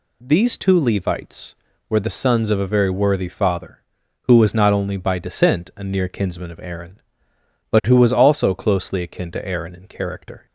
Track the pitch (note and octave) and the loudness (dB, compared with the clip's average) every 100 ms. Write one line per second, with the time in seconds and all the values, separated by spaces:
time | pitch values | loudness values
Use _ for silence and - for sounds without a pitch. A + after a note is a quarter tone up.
0 | _ _ B2+ E3 A#3 - - F#3 C3 G#2 | _ _ 0 2 2 -2 2 2 2 0
1 | F#2+ F2 - - - _ _ _ _ G#2+ | -2 -6 -8 -18 -18 _ _ _ _ -2
2 | G2+ - C3 A#2 G#2+ G2+ F#2+ G#2 G2 F#2 | -2 -4 0 0 0 -2 0 0 0 0
3 | G2+ F#2+ F2+ - F#2+ F2 - _ _ _ | 0 -2 -4 -2 -2 -2 -10 _ _ _
4 | _ _ - A#2+ G#2+ A2+ G#2 G2+ G2 G2 | _ _ 4 4 6 2 2 2 -2 -4
5 | F#2+ F#2 F2 - F3+ F#2 F2 - G2 F#2+ | -4 -4 -6 0 0 0 -6 -10 -6 -4
6 | F#2 - G2 E2+ F2 E2+ F2 E2+ E2+ G2 | -4 -4 -6 -6 -12 -12 -12 -12 -12 -20
7 | _ _ _ _ _ _ _ A2 G#2 B2 | _ _ _ _ _ _ _ 0 4 4
8 | A#2+ A#2 C3+ D3 G#2+ F#2 - G2 - F#2 | 6 6 4 4 0 0 0 0 -2 -6
9 | F2 - F2 - F#2+ F2+ E2 E2+ G2 - | -6 -8 -8 -8 -6 -8 -8 -14 -20 -8
10 | F#2 D#2+ - - _ | -8 -8 -14 -18 _